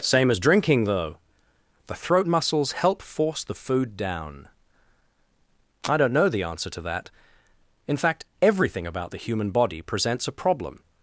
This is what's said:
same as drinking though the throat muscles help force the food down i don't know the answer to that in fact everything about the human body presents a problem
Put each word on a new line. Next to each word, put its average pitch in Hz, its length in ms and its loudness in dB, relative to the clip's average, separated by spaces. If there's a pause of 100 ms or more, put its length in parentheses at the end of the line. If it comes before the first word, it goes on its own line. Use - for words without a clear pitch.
same 131 300 4
as 110 100 4
drinking 139 460 4
though 90 320 -2 (720)
the - 60 -6
throat 180 320 0
muscles 156 460 0
help 190 300 0
force 156 400 -4
the - 120 -8
food 127 420 -2
down 80 500 -6 (1400)
i 147 80 4
don't 131 160 2
know 170 160 4
the 104 160 -2
answer 82 260 -8
to 85 120 -10
that 85 280 -6 (760)
in 143 100 -2
fact 160 300 -2 (160)
everything 180 440 2
about 87 240 -6
the - 60 -10
human 107 340 -4
body 90 320 0
presents 117 460 -2
a 135 40 -8
problem 113 500 -4 (200)